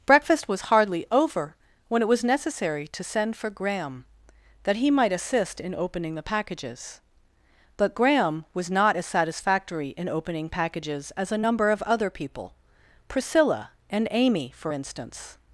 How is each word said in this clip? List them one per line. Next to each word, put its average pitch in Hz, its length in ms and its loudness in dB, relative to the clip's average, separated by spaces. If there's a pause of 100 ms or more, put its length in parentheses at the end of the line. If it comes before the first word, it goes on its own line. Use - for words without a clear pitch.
Breakfast 294 400 6
was 190 140 -4
hardly 208 500 2
over 214 440 0 (320)
when 233 140 0
it 220 60 2
was 240 160 4
necessary 208 640 -2
to - 160 -12
send 220 320 -4
for 214 160 -8
Graham, 185 540 -6 (580)
that 202 140 2
he 262 120 2
might 262 220 4
assist 185 480 -2
in 185 160 -6
opening 170 400 -4
the 156 80 -8
packages. 170 760 -6 (760)
But 202 160 2
Graham 214 580 2
was 180 200 -4
not 196 260 4
as 175 100 -4
satisfactory 170 920 0
in 180 100 -4
opening 160 400 -4
packages 156 720 -6
as 190 140 -4
a 214 120 0
number 220 280 2
of 208 120 0
other 214 280 0
people, 123 440 -10 (540)
Priscilla 247 640 2 (200)
and 214 220 0
Amy, 208 440 2
for 156 160 -6
instance. 135 680 -8 (160)